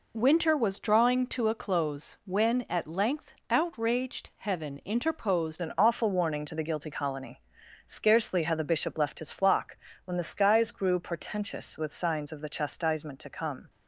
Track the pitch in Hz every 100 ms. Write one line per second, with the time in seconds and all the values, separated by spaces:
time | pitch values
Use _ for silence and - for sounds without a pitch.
0 | _ 233 240 330 330 302 214 196 - 214
1 | 240 254 247 - 220 220 - 180 156 143
2 | - - - 190 220 247 - 175 - 170
3 | 220 294 - - _ 247 339 277 226 247
4 | 254 - - _ 214 170 151 139 - 226
5 | 311 320 220 180 160 165 165 - 214 226
6 | 220 185 170 151 147 156 156 156 156 -
7 | 143 135 131 - _ _ - - - -
8 | 220 226 - 185 156 156 151 160 160 156
9 | 147 - 151 - 190 156 - - - -
10 | - 180 165 - 202 220 226 - 190 180
11 | - 170 - 208 202 - - - 156 -
12 | 170 156 147 147 151 - 147 - 160 156
13 | 151 135 139 - 160 131 - _